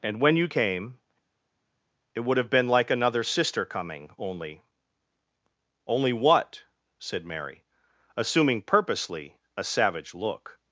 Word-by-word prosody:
"And 105 +2 -4
when 150 +2 +6
you 170 +1 +2
came, 105 - -2 1.2
it 115 - -4
would 130 +2 0
have 125 -2 0
been 125 -1 +4
like 125 -1 +3
another 120 -1 +2
sister - - 0
coming; 75 -3 -9
only" 85 -5 -9 1.3
"Only 125 +1 +1
what?" 115 - +3 0.4
said - - -7
Mary, 80 -5 -9 0.5
assuming 135 -9 +2
purposely 205 - -1 0.2
a - - -4
savage - - -1
look. - - -7
120 Hz, 125 wpm, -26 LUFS, 95-130 Hz, 1.3 s, when